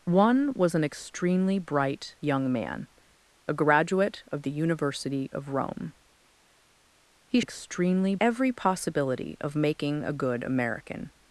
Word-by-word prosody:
One 235 +10 +5
was 180 -8 +2
an 165 -2 +2
extremely 185 +5 0
bright 145 -5 -2
young 135 -3 0
man, - - -4 0.6
a 150 - -1
graduate 160 +6 +3
of 145 - -5
the 135 - -3
University 140 -3 -2
of 140 +1 -8
Rome. 135 -1 -4 1.3
He 250 - +4
extremely 185 -2 0
every 240 +4 +3
possibility 165 - -1
of 150 0 -5
making 150 0 0
a 150 - -3
good 130 -4 -2
American. 120 -4 -3
155 Hz, 120 wpm, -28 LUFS, 140-185 Hz, 1.3 s, One